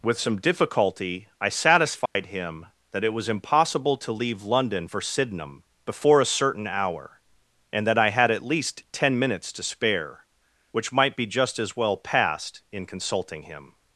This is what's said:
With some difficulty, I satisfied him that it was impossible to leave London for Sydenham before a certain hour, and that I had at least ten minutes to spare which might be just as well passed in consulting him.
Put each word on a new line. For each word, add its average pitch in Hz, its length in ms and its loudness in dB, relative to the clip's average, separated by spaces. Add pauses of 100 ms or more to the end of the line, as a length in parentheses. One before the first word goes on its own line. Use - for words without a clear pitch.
With 113 160 0
some 107 220 -2
difficulty, 98 840 0 (120)
I 101 100 -2
satisfied 147 760 2
him 87 380 -8 (260)
that 101 120 -4
it 110 100 0
was 113 160 -4
impossible 139 680 0
to - 140 -8
leave 113 320 -4
London 101 440 0
for 95 160 -6
Sydenham 82 640 -4 (220)
before 147 360 6
a 127 40 4
certain 107 420 0
hour, 90 540 -4 (520)
and 107 140 0
that 113 120 4
I 107 120 4
had 120 200 4
at 110 140 0
least - 380 -4 (100)
ten 135 260 2
minutes 123 340 -2
to - 100 -10
spare 87 580 -2 (500)
which - 220 -4
might 135 240 4
be 120 100 -2
just 123 320 -2
as 107 160 -4
well 107 220 2
passed - 640 -2 (100)
in 92 160 -8
consulting 92 580 -6
him. 69 300 -16 (240)